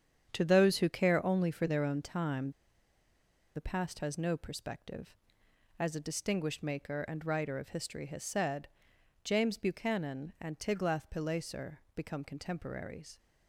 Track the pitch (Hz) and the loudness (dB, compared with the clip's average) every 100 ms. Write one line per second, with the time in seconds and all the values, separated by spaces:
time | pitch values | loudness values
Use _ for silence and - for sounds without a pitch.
0 | _ _ _ - 165 185 196 190 170 - | _ _ _ -2 8 10 10 6 0 4
1 | 185 170 185 190 175 - 165 151 143 143 | 6 6 4 2 2 2 2 2 2 0
2 | - 175 160 135 139 - _ _ _ _ | -2 -2 0 0 -4 -6 _ _ _ _
3 | _ _ _ _ _ 151 - 185 175 - | _ _ _ _ _ -8 -4 -2 -2 -4
4 | 147 147 170 160 - 147 - - - - | -4 -2 0 -2 -4 -8 -8 -10 -10 -10
5 | - - _ _ _ _ _ - 170 156 | -12 -20 _ _ _ _ _ -4 -4 -2
6 | 151 - - 196 156 - 151 143 - 147 | -6 -4 0 0 0 -2 -4 -4 -4 -6
7 | 147 156 160 156 151 135 135 165 - - | -4 -4 -2 0 0 -4 -6 -6 -6 -8
8 | 139 151 - 202 165 143 - _ _ _ | -8 -8 -4 0 0 -2 -10 _ _ _
9 | _ _ - 208 226 202 190 - 226 214 | _ _ 0 2 2 0 -2 0 -2 0
10 | 147 135 156 - 165 151 - 202 180 156 | -2 -4 -8 -8 -8 -4 -2 0 2 0
11 | - 165 156 165 - - 135 151 _ - | -2 -4 -2 -2 -4 -8 -10 -12 _ -10
12 | 160 151 143 143 - 175 127 131 - - | -6 -8 -8 -8 -6 -6 -6 -8 -8 -10
13 | 156 - _ _ | -14 -20 _ _